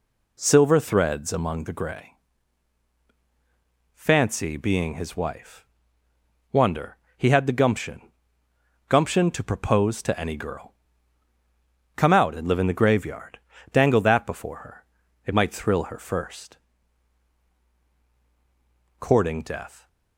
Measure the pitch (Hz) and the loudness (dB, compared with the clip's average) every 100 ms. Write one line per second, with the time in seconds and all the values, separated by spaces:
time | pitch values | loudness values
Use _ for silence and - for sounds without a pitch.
0 | _ _ _ _ - 147 143 160 - 104 | _ _ _ _ 4 4 6 2 2 0
1 | 82 73 73 92 82 80 80 82 82 - | 0 -2 -6 -4 -4 -6 -8 -8 -8 -10
2 | - _ _ _ _ _ _ _ _ _ | -18 _ _ _ _ _ _ _ _ _
3 | _ _ _ _ _ _ _ _ _ _ | _ _ _ _ _ _ _ _ _ _
4 | - 156 120 - 80 76 101 92 82 78 | 2 2 2 -2 -6 -4 -2 0 -2 -6
5 | 85 - 82 - - - _ _ _ _ | -10 -6 -6 -8 -20 -20 _ _ _ _
6 | _ _ _ _ _ 135 117 78 71 - | _ _ _ _ _ 0 0 -2 -10 -18
7 | _ _ 123 139 135 123 127 104 - - | _ _ 2 2 0 0 0 0 -8 -14
8 | - _ _ _ _ _ _ _ _ 139 | -20 _ _ _ _ _ _ _ _ 0
9 | 156 185 175 - - 98 - 104 101 113 | 2 0 0 -2 -6 -6 0 2 2 -2
10 | - - 82 76 73 - - _ _ _ | -6 -4 -6 -8 -10 -12 -18 _ _ _
11 | _ _ _ _ _ _ _ _ _ - | _ _ _ _ _ _ _ _ _ 0
12 | 151 185 95 76 85 90 92 87 110 107 | 4 4 2 -2 -2 2 0 2 2 2
13 | - - - - _ - - 135 139 120 | -2 -14 -18 -20 _ -20 -2 2 4 4
14 | 104 117 - 82 - 76 - - _ _ | 4 2 0 -10 -12 -14 -18 -20 _ _
15 | _ _ - 104 98 - - 92 80 - | _ _ -2 0 0 -2 0 0 -2 -12
16 | - 92 - - - - _ _ _ _ | -6 -6 -6 -16 -20 -20 _ _ _ _
17 | _ _ _ _ _ _ _ _ _ _ | _ _ _ _ _ _ _ _ _ _
18 | _ _ _ _ _ _ _ _ _ _ | _ _ _ _ _ _ _ _ _ _
19 | - 123 85 80 - - - - _ _ | 2 2 4 -4 -8 -12 -12 -20 _ _
20 | _ | _